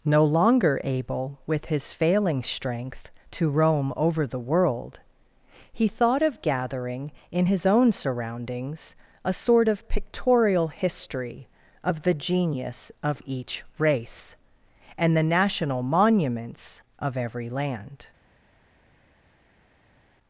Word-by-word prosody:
No 150 0 +6
longer 165 - +4
able 130 +1 -4
with 155 -1 -2
his 150 -3 -2
failing 170 -4 +2
strength 125 0 -5 0.2
to 165 -3 0
roam 150 -2 +3
over 160 0 +1
the 130 0 -6
world, 145 +1 0 0.7
he 220 -1 +1
thought 240 +6 +2
of 310 -7 +1
gathering 130 -1 -3 0.2
in 180 0 +2
his 190 -1 +1
own 230 +5 +6
surroundings 125 - -5 0.3
a 185 - +1
sort 230 +3 +4
of 210 -2 -1
pictorial 210 -5 +2
history 135 -7 -4 0.3
of 165 -4 -2
the 180 - +3
genius 150 -6 -2
of 150 -2 -2
each 130 -2 -6 0.2
race 145 -7 0 0.6
and 165 -1 +4
the 160 - +4
national 165 -5 +2
monuments 140 - +1 0.2
of 140 -2 -4
every 120 -1 -5
land. 135 -1 -6
150 Hz, 110 wpm, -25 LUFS, 130-180 Hz, 0.7 s, No